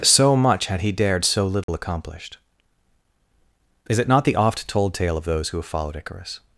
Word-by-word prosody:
So 135 +1 +8
much 125 -6 +2
had 95 -4 -4
he 105 0 -1
dared 95 -3 0
so 100 +2 +3
little 95 -2 -4
accomplished. 85 0 -9 1.5
Is 110 - +1
it 120 - 0
not 130 +2 +4
the 145 - +2
oft 110 +2 0
told 100 -3 -1
tale 85 -3 -2
of 80 - -8
those 80 0 -3
who 90 - -8
have 85 - -7
followed 75 -2 -7
Icarus? - - -12
95 Hz, 190 wpm, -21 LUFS, 85-110 Hz, 1.5 s, So